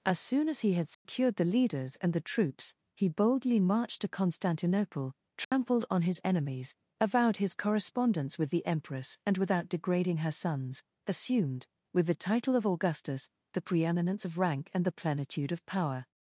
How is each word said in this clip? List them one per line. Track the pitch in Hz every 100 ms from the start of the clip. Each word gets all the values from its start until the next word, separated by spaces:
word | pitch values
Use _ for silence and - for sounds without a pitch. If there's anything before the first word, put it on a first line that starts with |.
As | - 180
soon | - 269 311
as | 294
he | 214
had | 175 160
secured | - - - 254
the | 208
leaders | 175 226 254 139 131 -
and | 175
the | 165
troops, | - - 160 - - - _
he | - 190
boldly | 156 214 262 254 233
marched | 185 220 240 -
to | 202
Constantinople, | - 185 - 185 160 175 196 202 143 131 - _ -
trampled | - 269 240 247 214
on | 185
his | 170 175
enemies, | 190 180 139 131 127 - _ _
avowed | 214 247 233 208
his | 196
correspondence | - 208 214 - 247 247 170 139 -
with | 151
the | 175
empress, | - 160 - 135 131 - -
and | 190
without | 190 180 165
degrading | 165 185 180 180 165
her | 160
sons, | 151 175 139 131 131 _ _
assumed, | - - - 254 151 127 - _ _
with | 180 165
the |
title | 160 185 233 269
of | 254
Augustus, | 208 175 180 156 - 135 - _ _
the | 180
preeminence | - 170 165 175 175 202
of | 185 165
rank | 180 139 -
and | 185
the | 170
plenitude | - 160 143 139 - 143
of | 165 -
power. | 196 160 131 131 _